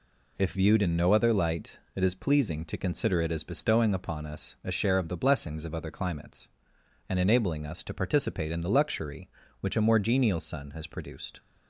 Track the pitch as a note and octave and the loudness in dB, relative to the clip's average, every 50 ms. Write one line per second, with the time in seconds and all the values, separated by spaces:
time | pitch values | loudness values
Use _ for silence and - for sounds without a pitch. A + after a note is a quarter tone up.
0 | _ _ _ _ _ _ _ - G2 F2+ - F#2+ F#2+ G2+ G#2+ G#2 G2+ F2 E2+ E2+ | _ _ _ _ _ _ _ 0 0 0 2 2 4 4 6 4 4 2 2 4
1 | F2 F2+ G#2 G#2+ A2 A#2 A2+ G2+ E2+ E2 E2 E2 - - - - _ _ _ F#2+ | 4 4 4 4 4 4 2 2 2 2 0 -2 -6 -10 -16 -18 _ _ _ 2
2 | F#2 F#2 F2+ - - C#3 C#3+ D3 B2 F#2 D#2 D#2 D#2 - - - - F#2 F2 - | 2 2 0 0 0 2 2 2 2 0 -2 -4 -4 -6 -6 -4 -2 -2 -2 0
3 | - G#2+ F#2+ E2+ E2 D#2+ E2 D2+ - - F2 - - - A2 A#2 A#2 G#2+ G2 F2+ | 0 2 2 2 2 0 -2 -4 -4 -6 -8 -2 0 2 2 4 4 2 0 -2
4 | - - D#2+ D2+ D2+ D2+ D#2 - - - - _ - F#2+ F2+ - - G2 F#2 F#2+ | -2 -6 -6 -6 -6 -8 -6 -8 -8 -10 -10 _ -6 -6 -4 0 0 2 2 2
5 | F2 D#2+ F2+ E2+ B2 C3+ C#3 - - D2+ D2+ D#2 D#2 E2 D#2 D#2+ D#2 D#2 - - | 0 -2 -4 -2 2 2 2 2 0 -4 -4 -4 -6 -4 -4 -4 -6 -6 -6 -4
6 | F#2 F2+ E2 C#2+ - - - - - _ _ _ _ _ _ _ _ _ _ _ | -4 -2 -2 -4 -8 -14 -16 -18 -18 _ _ _ _ _ _ _ _ _ _ _
7 | _ - F#2+ F#2 F2+ F#2+ A2+ B2 A2 F2+ D#2+ D2+ D2+ D2 - - - - F2+ - | _ -2 0 2 4 4 4 4 2 0 -2 -2 -4 -6 -8 -8 -8 -8 -4 -4
8 | F#2+ - - C#3+ - - - - D#2+ D#2 E2 E2+ E2 F2 G#2+ C#3 D3+ - - - | -2 2 2 0 0 0 -2 -2 -2 -2 -2 -2 0 2 2 2 0 0 -4 -6
9 | D#2+ D2 C#2+ D#2 F2+ _ _ - - _ _ _ - G2 - A2 G#2+ A2 A2+ G#2+ | -6 -8 -8 -10 -14 _ _ -20 -20 _ _ _ -4 -2 0 2 2 4 4 4
10 | F#2+ A2+ A#2+ C3+ C3 A2 F2+ - - - - D2 C#2+ C#2+ C#2 D#2+ D#2 - - E2+ | 4 2 2 4 2 2 2 0 -2 -4 -6 -6 -8 -8 -8 -10 -10 -8 -8 -8
11 | D#2 D2+ C#2 - - - - - _ _ _ _ _ | -8 -8 -10 -10 -12 -14 -14 -18 _ _ _ _ _